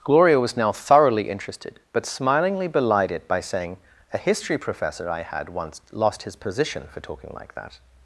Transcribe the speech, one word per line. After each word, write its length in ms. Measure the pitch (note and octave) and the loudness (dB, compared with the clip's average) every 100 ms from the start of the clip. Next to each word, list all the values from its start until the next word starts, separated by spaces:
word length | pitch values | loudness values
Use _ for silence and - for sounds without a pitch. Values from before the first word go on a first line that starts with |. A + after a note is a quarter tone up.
Gloria 360 | - D3+ F3+ C#3+ | 6 6 8 6
was 180 | A#2+ - | 2 0
now 140 | A2 | -2
thoroughly 580 | G2 - C#3+ C#3+ A2 G2+ | -2 6 6 8 2 -2
interested, 500 | G2 - - - - _ | -6 -10 -12 -16 -18 _
but 140 | A#2 - | -4 -4
smilingly 600 | - C3 C#3+ F3+ G3 F3+ | -2 0 2 2 -2 -2
belied 440 | D#3 A#2+ G2+ F#2 | 0 4 4 2
it 160 | E2+ - | -2 -2
by 120 | F2+ | -4
saying, 380 | - F#2+ F2 F#2 _ _ _ | -2 -6 -6 -10 _ _ _
"A 20 | A2 | -4
history 400 | - G#3+ - D3+ | -2 -2 -2 -4
professor 500 | - G2 D#2 - F2 | -4 -4 -6 -4 -6
I 140 | E2 | -6
had 260 | E2+ D2+ D2+ | -6 -8 -8
once 360 | F2 D#2+ - _ | -8 -10 -12 _
lost 320 | - A2 - | 0 0 0
his 120 | G#2+ | -14
position 520 | - G#2+ G#2+ D3+ - C2+ | -10 -8 -4 -4 -4 -10
for 140 | - | -16
talking 280 | - D2+ - | -14 -14 -14
like 180 | - - | -16 -14
that." 240 | - - - _ _ | -16 -16 -20 _ _